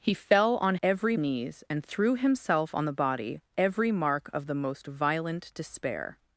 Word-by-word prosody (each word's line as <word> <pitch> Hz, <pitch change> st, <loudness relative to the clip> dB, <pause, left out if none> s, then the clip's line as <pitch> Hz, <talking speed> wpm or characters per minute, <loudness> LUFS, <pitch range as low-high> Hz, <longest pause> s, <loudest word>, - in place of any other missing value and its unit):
He 215 Hz, -, +2 dB
fell 210 Hz, +6 st, +5 dB
on 190 Hz, -3 st, +1 dB
every 195 Hz, +5 st, +2 dB
knees, 135 Hz, -4 st, -3 dB
and 150 Hz, -1 st, -3 dB
threw 225 Hz, +5 st, +1 dB
himself 250 Hz, -12 st, +1 dB
on 150 Hz, -, -1 dB
the 150 Hz, -1 st, -4 dB
body 130 Hz, -5 st, -1 dB, 0.2 s
every 195 Hz, +5 st, +2 dB
mark 150 Hz, -8 st, 0 dB
of 145 Hz, -, -4 dB
the 145 Hz, -1 st, -4 dB
most 135 Hz, -1 st, -4 dB
violent 160 Hz, +4 st, -2 dB
despair. 160 Hz, -2 st, -7 dB
160 Hz, 170 wpm, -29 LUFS, 145-200 Hz, 0.2 s, fell